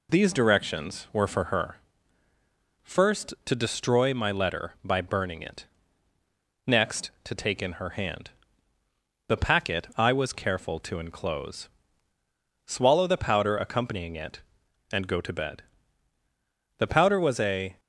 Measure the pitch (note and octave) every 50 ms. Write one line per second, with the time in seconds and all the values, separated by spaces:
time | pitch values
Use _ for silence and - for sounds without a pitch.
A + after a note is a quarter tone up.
0 | _ - D#3 F3+ G#3 F#3+ E3+ C3 A#2 A2 G#2 G2 - - - D#2+ D2 D#2+ - -
1 | - - - G#2+ G2+ F#2 - - F2 - - F2+ D#2+ - - _ _ _ _ _
2 | _ _ _ _ _ _ _ _ _ _ _ _ _ _ _ _ _ - - -
3 | F#3 G#3 G#3+ - - - - _ _ - C3+ A#2 A#2 A2 - - - - B2 A#2+
4 | B2+ C3+ C3 B2 A2 G2+ G2 G2 F#2+ F2 E2 D2 - F2 - _ - G2 F#2+ F#2
5 | F2 F2 - G2 F#2+ F2+ E2 D#2+ - - - - - _ _ _ _ _ _ _
6 | _ _ _ _ _ _ _ _ _ _ _ _ _ - B2+ A2+ A2 - - -
7 | - - _ _ _ - A2+ - - A2 F#2+ - G2+ F2+ E2+ - F#2 F2 - -
8 | G2 E2+ D#2 - - - _ _ _ _ _ _ _ _ _ _ _ _ _ _
9 | _ _ _ _ _ - A#2 - - - D#3 E3+ - - E2+ E2+ - - - -
10 | A2 A#2+ C3 C3+ C3+ B2+ - - - G#2+ F#2 F#2 - - E2 D#2+ - - G2+ E2+
11 | E2 E2+ - - - F2+ D#2 C#2+ C#2 - - - - - _ _ _ _ _ _
12 | _ _ _ _ _ _ _ _ _ _ _ _ _ - - - B2+ B2+ D3 E3+
13 | F#3 F3 F#3 - - - A2 G#2 G2+ G#2 G#2 G#2 - - - B2 B2 A#2+ A#2+ F#2
14 | E2+ E2+ E2 D#2 D#2 D2+ - - - _ _ _ _ _ _ _ _ _ - G2
15 | F#2+ F2+ F#2+ F2 - - F2+ D#2+ D#2 D2 D2+ - - _ _ _ _ _ _ _
16 | _ _ _ _ _ _ _ _ _ _ _ _ _ _ _ _ A2+ G2+ - D#3
17 | F3 G3+ G#3 F#3+ F3 D3 B2 A2+ A2 G2+ F#2+ F#2+ F#2+ F#2 F2+ _ _